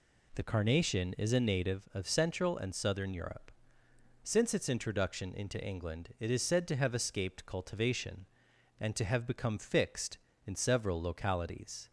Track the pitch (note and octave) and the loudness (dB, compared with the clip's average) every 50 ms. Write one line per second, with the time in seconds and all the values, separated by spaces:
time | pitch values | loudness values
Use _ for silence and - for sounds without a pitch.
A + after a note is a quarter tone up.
0 | _ _ _ - _ _ - - - - - A2 G#2 A2 B2+ E3 E3+ - - F#2+ | _ _ _ -20 _ _ -6 -6 -4 0 2 2 4 6 4 4 4 2 2 0
1 | F2+ F2+ F#2+ - G#2 G#2+ B2 B2+ B2 A2 G2 F#2 F2+ F2+ F#2+ G2 - - - G2+ | 0 0 -2 -2 0 2 4 4 4 4 2 2 2 0 -2 -4 -6 -6 -6 -6
2 | F#2 - - - D#3+ E3 - - F3+ F3+ F3 - - F#2+ F2+ - - G#2 G2 G2 | -2 0 2 2 2 2 0 0 0 0 0 -2 -4 -4 -4 0 0 0 2 2
3 | G2 F#2+ F#2+ E2+ E2+ - - - - - - - - - - - _ _ - - | -2 -2 -4 -4 -6 -6 -8 -10 -14 -18 -20 -20 -20 -20 -20 -20 _ _ -20 -20
4 | - - - - - - - G#3 A#3+ - - G3+ - - B2+ A2+ - A2+ G2+ G2+ | -20 -20 -20 -16 -8 2 2 2 4 4 0 -2 0 0 0 0 0 0 2 2
5 | F#2+ F#2 - - G2 F#2 F2 - G2+ F#2+ - - - G#2 F#2+ F2+ E2+ E2 D#2+ E2 | 2 2 0 -6 -6 -6 -4 -6 -6 -4 -4 -6 -4 -4 -4 -4 -4 -4 -6 -6
6 | E2 - - _ A2+ A2 B2+ A#2+ - - F3 F3+ F3 F3 D#3 B2 C#3 B2+ A2+ A#2+ | -8 -12 -10 _ 0 0 2 2 2 2 2 2 2 0 0 2 2 2 2 0
7 | - - - G#2 F#2+ F#2 - - - - - F#2 F#2 - - G2 A2+ B2 A#2+ - | -2 0 0 0 -2 -2 -2 -8 -10 -6 -6 -6 -4 -6 -2 2 2 2 2 0
8 | - F#2 F2 F#2 F#2+ _ _ _ _ _ _ _ _ _ _ - G#2+ G#2+ G#2+ - | -2 -6 -8 -10 -12 _ _ _ _ _ _ _ _ _ _ -4 -2 -2 0 0
9 | A2+ F2+ B2+ A#2+ A#2+ A#2+ A#2 - - A#2 G#2+ G2+ - - - D#3+ G#2+ - - - | 0 2 2 0 0 -2 -4 0 0 -2 -2 -2 -4 2 4 4 4 2 -2 -8
10 | - - - - _ _ _ _ _ G2+ F#2+ - - B2+ B2 B2 A2 G2 F2 E2 | -6 -6 -8 -12 _ _ _ _ _ -8 -4 -2 2 2 2 4 4 0 0 2
11 | E2 E2+ E2+ - - G2+ F#2 F2+ E2+ - - - - - - - - - | 0 -2 -2 0 0 2 2 2 0 -2 -6 -10 -10 -12 -12 -12 -12 -14